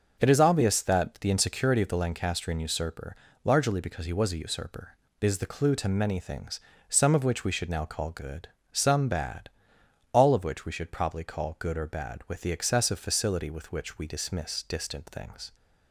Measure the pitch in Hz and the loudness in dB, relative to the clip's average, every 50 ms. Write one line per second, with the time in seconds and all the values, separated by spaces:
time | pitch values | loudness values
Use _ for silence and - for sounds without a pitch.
0 | _ _ _ _ - 127 139 131 156 165 175 160 123 104 - - - - 95 90 | _ _ _ _ 6 6 8 8 8 6 8 6 4 4 4 2 2 4 4 4
1 | 82 - _ - - 98 95 95 - - - - - 131 127 117 98 - 90 87 | 4 0 _ -4 0 0 2 2 2 -2 -2 0 2 2 4 4 2 2 0 -2
2 | 87 85 82 - - 87 85 - - - 85 80 80 80 - - 85 82 - - | 0 -2 -2 -2 -2 -2 -2 -2 -4 -4 -4 -4 -2 -4 -2 -2 -4 -4 -6 -8
3 | - - - - - - _ _ _ 101 127 156 139 120 101 90 85 85 - - | -14 -14 -14 -16 -20 -20 _ _ _ 4 4 4 4 2 -2 -2 -4 -6 -8 -8
4 | 85 82 85 92 110 104 90 80 - - - - - - - - - - _ _ | -6 -4 0 0 0 0 -2 -6 -6 -6 -8 -8 -8 -10 -12 -14 -14 -14 _ _
5 | _ _ _ _ - 104 98 - - - - - 143 143 139 - - 101 95 101 | _ _ _ _ 0 0 0 0 -6 -8 -4 0 2 2 2 2 0 0 2 2
6 | 107 104 98 90 - - 73 65 50 - - - _ - _ _ _ _ - - | 0 0 -2 -4 -4 -6 -10 -10 -8 -10 -12 -14 _ -20 _ _ _ _ 2 4
7 | 139 143 156 151 131 131 117 - - 98 - - - 85 85 78 76 - - - | 6 6 4 4 4 2 0 0 -2 -2 -2 -2 -4 -2 -2 -4 -4 -4 -4 -6
8 | 78 80 82 - - 67 69 82 - - _ _ _ _ - - - 139 143 143 | -6 -6 -6 -10 -10 -10 -10 -12 -14 -18 _ _ _ _ -4 0 2 4 4 4
9 | 143 123 98 82 69 62 55 - - - _ _ _ _ _ _ _ _ _ _ | 2 0 0 -2 -2 -4 -8 -12 -16 -20 _ _ _ _ _ _ _ _ _ _
10 | _ _ - 120 131 143 135 98 - 80 71 - - 82 - - 82 - - - | _ _ 4 6 6 6 4 2 0 -4 -6 -4 -6 -8 -6 -6 -8 -8 -4 -2
11 | 87 80 - 80 82 - - - 78 78 80 _ - 85 80 80 78 76 - 78 | -2 -2 -2 -6 -10 -8 -6 -4 -4 -4 -6 _ -4 -4 -2 -2 -4 -4 -6 -8
12 | 69 58 57 - - - 98 - - 87 82 - - - - 123 - - 98 - | -8 -8 -10 -14 -10 -10 -10 -6 -4 -4 -4 -2 -2 0 2 2 2 0 -2 -4
13 | - - - - - 107 92 85 - 76 78 80 - - - 78 - - - - | -4 -2 -2 0 0 0 -2 -2 -4 -6 -8 -10 -10 -8 -8 -8 -8 -8 -10 -10
14 | 80 76 78 78 - - 95 87 78 - - - - _ - 82 - - - 73 | -8 -8 -6 -8 -6 -6 -6 -6 -6 -6 -8 -8 -6 _ -6 -6 -6 -8 -10 -12
15 | - - - - - - - - - - _ _ _ _ _ _ _ _ | -12 -12 -14 -12 -12 -14 -16 -16 -18 -18 _ _ _ _ _ _ _ _